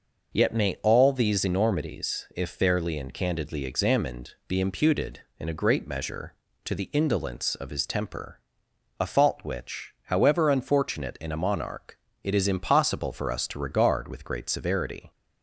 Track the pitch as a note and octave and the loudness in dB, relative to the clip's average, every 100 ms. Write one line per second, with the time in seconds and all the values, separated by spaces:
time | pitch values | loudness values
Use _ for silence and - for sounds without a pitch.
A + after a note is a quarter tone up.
0 | _ _ _ - A2+ A2+ G2+ - G#2 A#2 | _ _ _ 0 2 2 0 2 4 6
1 | C3+ C3 G#2+ G#2 G2 F2+ A2+ F2+ D2+ - | 6 4 2 2 0 2 2 0 -4 -8
2 | - - - - F2+ - F#2 F2+ E2+ D2+ | -8 -8 -8 -6 -6 0 2 2 0 -4
3 | C2 - F2+ D#2+ D2 D2+ C2 - G2+ B2+ | -6 -4 -2 -2 -2 -4 -4 -2 0 0
4 | C#2+ B1 B1 _ _ F#2 F#2+ - D#3 C#3+ | -2 -6 -12 _ _ 0 0 2 2 2
5 | B1 - _ _ D#2+ D#2+ G#2+ C#3 - C#2 | -4 -8 _ _ -6 0 2 2 -2 -6
6 | - G1+ - _ _ _ - F#2 G2 D3 | -6 -8 -12 _ _ _ -6 -4 -2 0
7 | D#3 G2 C#2+ A#1+ - - - C#2+ - G#2 | 2 0 -2 -4 -6 -6 -6 -6 -4 -4
8 | G#2+ - - - _ _ _ _ _ _ | -4 -8 -12 -16 _ _ _ _ _ _
9 | F#2 - C#3+ - D2+ B1 - - - _ | 0 4 4 2 -6 -6 -8 -12 -14 _
10 | - F#2 B2+ D#3 D#3 C3+ - C#3+ C3+ - | -2 4 4 4 2 2 2 0 2 -4
11 | C2 - D#2+ D#2 F#2 F#2+ G#1+ - - - | -6 -6 -6 -2 0 0 -4 -8 -14 -20
12 | _ _ G2 G2 G2 F#2 - D3 C#3+ D2 | _ _ 0 2 2 0 4 4 4 -2
13 | D2 - C2+ A#1+ - C#2 C#2 D2+ A2+ B1 | -4 -4 -4 -4 -6 -4 -2 4 4 2
14 | B1 C2 - B1 - - F2 F#2+ C2+ G1+ | -4 -10 -6 -6 -4 -4 0 0 -2 -8
15 | - _ _ _ | -14 _ _ _